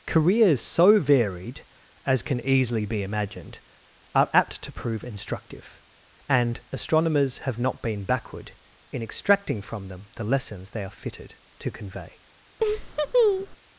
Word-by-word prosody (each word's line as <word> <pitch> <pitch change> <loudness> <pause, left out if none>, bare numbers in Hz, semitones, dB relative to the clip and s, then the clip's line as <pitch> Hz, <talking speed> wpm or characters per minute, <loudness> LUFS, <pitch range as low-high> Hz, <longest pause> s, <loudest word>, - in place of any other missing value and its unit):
Careers 175 - +4
so 190 - +6
varied, 120 - +1 0.4
as 130 -3 +3
can 125 -3 -2
easily 125 -4 +2
be 105 -1 -3
imagined, 100 -2 -5 0.5
are - - +4
apt - - +3
to - - -7
prove 115 -3 -5
instructive, 105 -4 -8 0.5
and 120 -3 +1
astronomers 145 -1 +2
have 125 -4 -4
not 130 +1 -2
been 105 -3 -3
backward 125 +5 -4 0.4
in - - -5
extracting 200 - +1
from 100 0 -8
them 95 +1 -13
the - - -6
lessons 105 -5 -1
they 110 - -5
are 95 - -7
fitted 95 - -11 0.2
to - - -4
convey. 100 -2 -11
120 Hz, 130 wpm, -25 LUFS, 105-135 Hz, 0.5 s, so